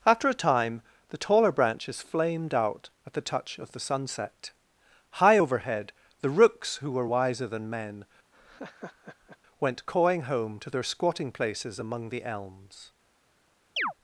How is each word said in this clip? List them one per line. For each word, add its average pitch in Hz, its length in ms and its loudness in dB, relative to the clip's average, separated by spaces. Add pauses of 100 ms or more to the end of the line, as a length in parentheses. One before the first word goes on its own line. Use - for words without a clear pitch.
After 226 240 6
a 262 60 2
time 117 480 2 (280)
the - 80 -10
taller 214 340 4
branches 123 500 0
flamed 165 520 -2
out 110 360 0 (160)
at - 80 -18
the 151 80 -4
touch - 380 -6
of - 140 -14
the 120 80 -12
sunset. 135 720 -6 (600)
High 208 260 8
overhead 123 560 0 (300)
the 139 80 0
rooks, 220 480 4
who 139 140 -6
were 127 160 -2
wiser 123 420 0
than 110 220 -8
men, 107 360 -10 (1500)
went 127 260 -2
cawing 175 360 2
home 117 380 -4
to - 100 -12
their 127 140 -4
squatting 165 480 -2
places 113 480 -6
among 117 300 -8
the 120 140 -8
elms. 98 680 -12 (1120)